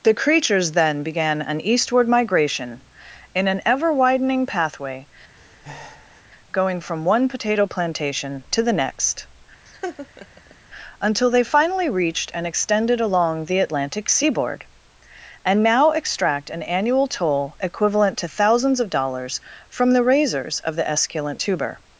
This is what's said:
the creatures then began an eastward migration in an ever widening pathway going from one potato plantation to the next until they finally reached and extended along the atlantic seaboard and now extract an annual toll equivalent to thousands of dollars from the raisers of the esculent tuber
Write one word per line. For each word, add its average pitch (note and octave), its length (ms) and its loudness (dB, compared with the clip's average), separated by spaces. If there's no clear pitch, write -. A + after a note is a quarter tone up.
the A3 120 6
creatures G#3 560 2
then D#3 320 2
began D#3 400 -2
an D3+ 180 -4
eastward A#3+ 460 0
migration E3 760 0
in F#3+ 120 0
an F#3+ 200 -2
ever C#4 260 2
widening C4 540 2
pathway C#3+ 600 -4
going F#3+ 300 0
from D#3+ 240 -6
one A#3+ 240 4
potato G#3+ 360 0
plantation C#3+ 880 -4
to A#3 120 0
the A3+ 100 2
next - 520 -2
until A3 280 2
they A#3+ 140 4
finally E4+ 460 2
reached F3+ 440 -2
and E3+ 140 -4
extended A3 540 0
along F3 420 0
the F#3 160 0
atlantic D3 480 -2
seaboard D3+ 580 -2
and G3 180 4
now A#3+ 300 4
extract D3+ 580 -2
an E3+ 120 -8
annual A#3+ 460 0
toll D3 520 -2
equivalent G3+ 600 0
to E3+ 100 -6
thousands A#3+ 500 2
of A3 80 0
dollars C3 540 -4
from B3 240 0
the B3 120 4
raisers B3 560 0
of D#3 160 -4
the D#3+ 140 -2
esculent D3 520 -4
tuber D3 420 -4